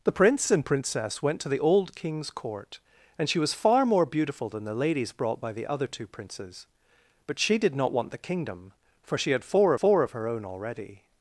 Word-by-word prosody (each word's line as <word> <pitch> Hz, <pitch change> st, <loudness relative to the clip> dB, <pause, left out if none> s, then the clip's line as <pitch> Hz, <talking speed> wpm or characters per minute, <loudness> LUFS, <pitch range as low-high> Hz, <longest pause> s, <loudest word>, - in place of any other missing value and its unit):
The -, -, +3 dB
Prince 220 Hz, +9 st, +5 dB
and 140 Hz, -, +3 dB
Princess 130 Hz, -7 st, -2 dB
went 145 Hz, +2 st, 0 dB
to 155 Hz, -, -6 dB
the 140 Hz, -, 0 dB
old 185 Hz, +3 st, +3 dB
King's 155 Hz, -4 st, -7 dB
court, 100 Hz, -2 st, -10 dB, 0.4 s
and 155 Hz, -2 st, -1 dB
she -, -, +2 dB
was 155 Hz, -1 st, +2 dB
far 235 Hz, +9 st, +4 dB
more 200 Hz, -8 st, +4 dB
beautiful 155 Hz, -6 st, -3 dB
than 110 Hz, 0 st, -9 dB
the 105 Hz, 0 st, -7 dB
ladies 135 Hz, -1 st, -1 dB
brought 110 Hz, -, -4 dB
by 115 Hz, -, -7 dB
the 110 Hz, +1 st, -8 dB
other 145 Hz, -3 st, -3 dB
two 115 Hz, -, -10 dB
Princes. 95 Hz, -3 st, -14 dB, 0.6 s
But 150 Hz, -, -7 dB
she 215 Hz, +1 st, +4 dB
did 200 Hz, -, +1 dB
not 130 Hz, -2 st, 0 dB
want 120 Hz, -3 st, -2 dB
the -, -, -10 dB
kingdom, 95 Hz, -, -7 dB, 0.3 s
for -, -, -3 dB
she -, -, +1 dB
had 125 Hz, -, -1 dB
four 195 Hz, 0 st, +5 dB
four 200 Hz, 0 st, +5 dB
of -, -, -2 dB
her 115 Hz, -3 st, -6 dB
own 115 Hz, -3 st, -5 dB
already. 100 Hz, +1 st, -10 dB
140 Hz, 220 wpm, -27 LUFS, 110-170 Hz, 0.6 s, Prince